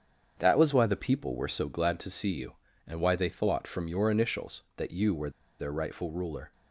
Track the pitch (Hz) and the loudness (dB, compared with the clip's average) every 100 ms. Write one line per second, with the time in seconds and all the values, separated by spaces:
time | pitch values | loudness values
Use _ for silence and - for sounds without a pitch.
0 | _ _ _ _ 92 87 156 139 113 98 | _ _ _ _ 4 6 6 6 4 2
1 | - 139 67 62 65 - 73 82 85 85 | 0 0 0 -4 -4 -2 -2 0 0 0
2 | 98 - 101 78 62 - _ _ - 82 | -4 -2 -2 -4 -8 -14 _ _ -10 0
3 | 90 90 87 - 104 78 - - 82 87 | 2 2 0 0 0 0 -2 -6 -4 0
4 | 107 107 113 - - - _ - - 87 | 2 2 0 -2 -8 -12 _ -8 -6 0
5 | 104 80 73 - _ _ 73 76 78 - | 0 0 -4 -8 _ _ -4 -2 -4 -4
6 | 87 82 90 71 73 _ _ | -6 -4 -4 -6 -10 _ _